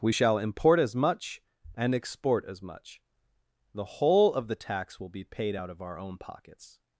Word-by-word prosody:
We 110 - +2
shall 110 -1 +3
import 135 +11 +4
as 125 -4 0
much, 125 - -1 0.3
and 120 +4 -1
export 125 - -2
as 95 0 -13
much; 95 - -16 0.7
the 105 -1 -10
whole 195 +8 +6
of 130 -3 -4
the 110 - -4
tax 95 -3 -8
will 95 -1 -12
be 95 +2 -12
paid 105 0 -6
out 90 -2 -8
of 90 0 -16
our 90 -1 -11
own 95 -1 -12
pockets. - - -19
105 Hz, 190 wpm, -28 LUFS, 95-125 Hz, 0.7 s, whole